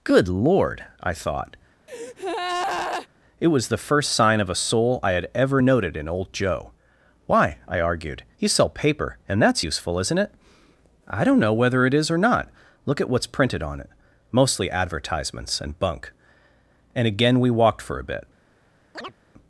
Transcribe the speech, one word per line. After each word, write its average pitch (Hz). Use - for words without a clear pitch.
"Good 196
Lord!" 98
I 90
thought; -
it 156
was 143
the 110
first -
sign 110
of 95
a 85
soul 120
I 98
had 87
ever 135
noted 117
in 78
Old 90
Joe! 90
"Why," 175
I 92
argued, 82
"you 208
sell 107
paper, -
and 101
that's 226
useful, 87
isn't 160
it?" 208
"I 110
don't 254
know 110
whether 123
it 127
is 156
or 165
not. 196
Look 143
at -
what's 120
printed 120
on 73
it -
mostly 123
advertisements 80
and 73
bunk." 87
And 120
again 117
we 123
walked 113
for -
a 67
bit. 65